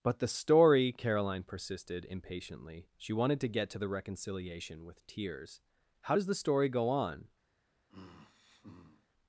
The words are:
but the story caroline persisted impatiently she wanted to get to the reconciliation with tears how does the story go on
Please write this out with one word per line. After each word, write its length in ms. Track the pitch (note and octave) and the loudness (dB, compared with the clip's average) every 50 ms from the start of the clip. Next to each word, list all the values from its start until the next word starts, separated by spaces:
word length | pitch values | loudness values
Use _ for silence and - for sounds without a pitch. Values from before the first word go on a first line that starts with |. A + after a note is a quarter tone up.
| _ | _
but 140 | B2 A#2 | -2 0
the 100 | - B2+ | 0 -2
story 640 | A#2+ - - - - D3+ D#3+ E3 D#3+ D3 C3 C3 B2+ | -2 -2 -6 4 8 8 10 10 10 10 8 6 2
caroline 520 | A#2+ - - A#2 G#2+ G#2 G2+ G2 F#2+ F#2+ F#2 | -2 -2 0 2 2 2 2 0 -2 -4 -6
persisted 600 | - G2+ F2+ - - F#2+ F#2 - - F2+ F2 E2+ | -8 -10 -10 -6 -8 -8 -8 -6 -8 -8 -8 -6
impatiently 840 | - F#2 F#2 - - F#2 F2+ - - E2 A1+ B1+ D#2 D#2+ E2+ - _ _ | -8 -10 -10 -8 -8 -8 -8 -8 -10 -12 -12 -12 -14 -14 -14 -16 _ _
she 160 | _ - - A2 | _ -8 -4 0
wanted 260 | A2 A#2+ C3 D3 C3+ | 0 2 2 2 0
to 60 | C#3 | 0
get 220 | A#2+ G#2 A2 G#2 - | -2 0 -2 -2 -2
to 80 | - G2+ | -4 -6
the 80 | G#2 | -4
reconciliation 960 | G2 G2 G2 - - F#2+ - - G#2 G2 F#2+ F2+ F2+ E2+ F2 - - D#2+ D#2 E2 | -2 -2 -4 -4 -8 -10 -8 -6 -6 -6 -6 -6 -8 -10 -10 -10 -12 -12 -12 -12
with 220 | F2 F2 - _ | -16 -16 -18 _
tears 560 | - - A2 G#2 F#2 D#2 C2 - - - - _ _ _ _ _ _ _ _ | -12 -8 -6 -6 -6 -6 -8 -12 -16 -18 -20 _ _ _ _ _ _ _ _
how 140 | - - | -4 0
does 160 | D3 G3+ G3 F#3 | 0 0 2 0
the 80 | G3 | -4
story 320 | - - D#3+ C#3+ C#3 C#3 C#3 | -2 0 2 2 2 2 2
go 200 | B2 B2 A#2 A#2 | 2 0 0 2
on 420 | C3+ C#3+ A#2+ F2 D2 D#2 - - _ _ _ _ _ _ _ _ _ _ _ _ - F#2+ F#2+ F2+ E2+ E2 C#2 - _ _ _ _ - _ _ G2+ E2+ F2+ F2 D#2+ D#2 _ _ _ _ _ _ | 2 0 0 -2 -4 -10 -14 -20 _ _ _ _ _ _ _ _ _ _ _ _ -20 -20 -20 -20 -20 -20 -20 -20 _ _ _ _ -20 _ _ -20 -20 -20 -20 -20 -20 _ _ _ _ _ _